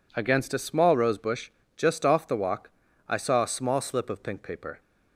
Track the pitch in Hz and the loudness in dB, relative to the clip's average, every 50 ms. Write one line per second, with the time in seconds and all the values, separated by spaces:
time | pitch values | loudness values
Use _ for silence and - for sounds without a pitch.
0 | _ _ _ 120 104 117 131 135 127 - - - - - - 156 170 175 156 123 | _ _ _ -4 0 2 2 2 2 -2 -6 -6 -6 -4 2 4 4 6 6 4
1 | 117 117 107 98 - 110 117 - - - _ _ _ _ _ - - 160 160 - | 4 2 0 -2 -4 -4 -4 -4 -8 -16 _ _ _ _ _ 0 0 0 0 2
2 | - 139 151 156 - - 131 107 98 92 101 - - - _ _ _ _ _ _ | 2 4 4 2 2 -2 -2 -2 0 -2 -2 -4 -8 -20 _ _ _ _ _ _
3 | _ - 110 107 - - 131 120 113 - - - 131 123 131 139 - - - 123 | _ -6 -6 -4 0 2 2 2 2 0 -4 -4 -2 0 0 -2 -2 -2 -4 -4
4 | 113 - 104 - - 113 101 92 - - 87 - - 80 73 - _ _ _ _ | -2 -4 -8 -8 -6 -8 -8 -8 -8 -10 -12 -10 -10 -12 -12 -12 _ _ _ _
5 | _ _ _ | _ _ _